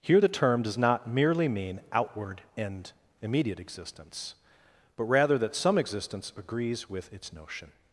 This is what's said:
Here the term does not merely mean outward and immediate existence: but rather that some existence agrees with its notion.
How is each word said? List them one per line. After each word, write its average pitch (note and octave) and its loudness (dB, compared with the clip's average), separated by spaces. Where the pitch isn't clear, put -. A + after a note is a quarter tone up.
Here F#3 6
the G3+ 6
term B2 2
does G#2+ -4
not A#2+ 2
merely D3+ 2
mean F#2+ -4
outward G#2 -2
and G2 -8
immediate A2 -2
existence: - -14
but A#2 -4
rather C#3 6
that A2 0
some G3 2
existence G#2 -4
agrees A#2 -6
with F#2 -8
its - -16
notion. D#2 -16